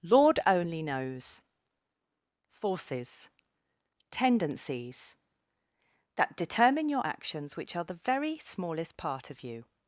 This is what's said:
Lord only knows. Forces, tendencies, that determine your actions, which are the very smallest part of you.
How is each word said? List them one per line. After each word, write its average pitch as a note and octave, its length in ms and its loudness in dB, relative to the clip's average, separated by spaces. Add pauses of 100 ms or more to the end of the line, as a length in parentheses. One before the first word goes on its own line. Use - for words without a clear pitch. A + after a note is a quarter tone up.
Lord C#4 440 8
only E3+ 340 2
knows. C3 600 -6 (1040)
Forces, - 800 -6 (800)
tendencies, C#3+ 1040 0 (1000)
that - 200 0
determine C4+ 540 4
your C#4 160 -2
actions, - 540 -8
which - 180 -8
are E3+ 80 -2
the E3+ 160 -10
very D4 400 -2
smallest E3 580 -6
part C#3 320 -6
of C3+ 140 -14
you. A#2 220 -10 (220)